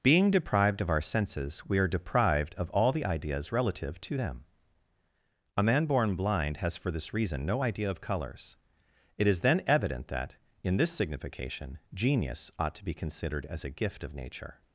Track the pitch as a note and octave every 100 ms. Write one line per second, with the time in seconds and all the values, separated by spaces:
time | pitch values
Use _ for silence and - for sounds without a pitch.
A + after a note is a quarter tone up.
0 | B2+ E3+ G3+ F#3+ - G2+ G2+ G2+ F2 D#2
1 | - A2 G2 - C#2+ - - G2 F#2 F2
2 | - B2 G#2 D2 D2+ - F2 G2+ A#2 D3
3 | G2 E2 D2+ C#2+ D2 A#2 A#2+ - C#2 -
4 | - C#3 G2+ B1 - _ _ _ _ _
5 | _ _ _ _ _ - G2+ C3+ D#3+ C3+
6 | A2 F2+ G2 G2 D2+ D2 F2 - F2 D#2+
7 | - A2 G#2 D2 D2+ A#2 B2+ G#2 G2+ F#2
8 | - F#2+ B1+ - - - _ _ _ _
9 | _ - G#2 F2+ B2 E3 - D3 G2 B1
10 | - C2 B1+ - _ _ F#2 F#2+ C#3 -
11 | F2+ D2+ C#2 - B1+ - C2+ C#2 _ F2+
12 | A#2+ C#3+ C#2 A1+ - - D#2 - F#2 D#2
13 | D#2+ - D#2+ D2 - E2 D2 C#2 G#2 -
14 | C#2+ C#2+ B1 - - - _